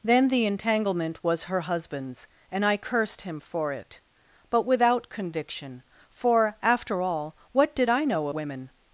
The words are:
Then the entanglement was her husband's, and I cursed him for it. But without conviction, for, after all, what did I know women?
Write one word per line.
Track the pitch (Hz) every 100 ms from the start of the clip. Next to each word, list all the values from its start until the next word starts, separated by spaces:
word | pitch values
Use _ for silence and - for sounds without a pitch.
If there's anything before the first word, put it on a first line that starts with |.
Then | 214 247 269
the | 254 220
entanglement | 202 226 220 208 175 160 165
was | 170 165
her | - 185
husband's, | 156 170 156 143 131 127 - _ _
and | 190
I | 208
cursed | 208 - 240 214 -
him | 190 156
for | - 170 151
it. | 135 - - _ _ _ _ _
But | 233
without | 208 247 240 247 -
conviction, | - 185 160 147 - 139 127 _ _ _
for, | - 240 226 214 208
after | 220 240 - 190
all, | 185 160 151 _ _
what | 254 294
did | 285 240
I | 247
know | 302 170 147
women? | 151 151 135 131 _ _